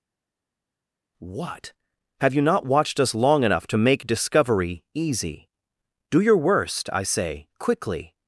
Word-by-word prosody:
What! 90 +3 -11 0.5
Have 135 -1 +2
you 145 - +2
not 150 -3 +2
watched 145 +2 +1
us 125 -6 +2
long 135 +4 +3
enough 105 -4 +1
to 110 - -1
make 130 +5 +3
discovery 95 - 0
easy? 130 - -5 0.6
Do 150 - +4
your 215 +1 +5
worst, 190 +5 0
I - - -2
say, - - -3
quickly!" 240 -1 -5
135 Hz, 130 wpm, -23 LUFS, 110-155 Hz, 0.6 s, your